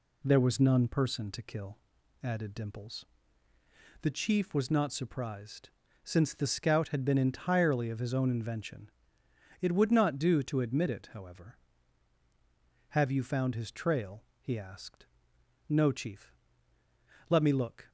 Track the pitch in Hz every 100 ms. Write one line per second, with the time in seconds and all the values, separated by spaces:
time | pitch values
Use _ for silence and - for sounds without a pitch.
0 | _ _ 135 139 127 123 135 131 120 -
1 | 127 - 104 107 - 107 98 101 _ _
2 | _ _ 127 113 107 104 104 101 110 -
3 | - _ _ _ _ _ _ _ - -
4 | 156 - - 208 185 147 127 156 147 -
5 | 123 - 120 101 104 - - _ _ _
6 | - 170 151 - 139 - 165 156 160 143
7 | 131 139 131 127 - 180 165 127 117 113
8 | 123 131 131 120 110 113 104 104 104 _
9 | _ _ _ _ _ - 180 175 214 233
10 | 190 135 165 160 131 135 120 135 165 101
11 | - 107 92 87 95 - _ _ _ _
12 | _ _ _ _ _ _ _ _ _ 151
13 | 135 135 123 139 131 113 110 - 170 147
14 | 98 104 _ _ - 113 95 95 - _
15 | _ _ _ _ _ _ - 151 151 135
16 | 113 101 - _ _ _ _ _ _ _
17 | _ - _ 165 151 135 117 - -